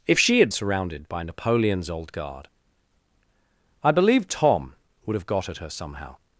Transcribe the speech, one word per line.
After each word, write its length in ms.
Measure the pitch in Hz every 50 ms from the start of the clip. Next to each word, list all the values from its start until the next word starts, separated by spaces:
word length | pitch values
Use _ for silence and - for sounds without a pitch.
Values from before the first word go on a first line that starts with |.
| _
If 120 | - 165 -
she 200 | - - 240 247
had 100 | 208 113
surrounded 560 | - - 107 101 98 95 92 87 80 71 76
by 160 | _ 87 85 82
Napoleon's 640 | 82 - - - 117 120 120 110 104 98 92 85 82
Old 220 | 85 82 82 -
Guard 360 | - - 78 71 67 67 69 _ _ _ _ _ _ _ _ _ _ _ _ _ _ _ _ _ _ _ _ _ _ _ _ _ _ _ -
I 80 | 147
believe 360 | 151 180 185 214 247 262 185
Tom 460 | - - - 151 147 113 80 67 65 - _ _ _ _ _ _
would 80 | - 107
have 140 | 101 90
got 200 | - 107 98 90
at 100 | - 82
her 120 | - 82 78
somehow. 460 | - - 85 76 71 71 73 - - _ _ _ _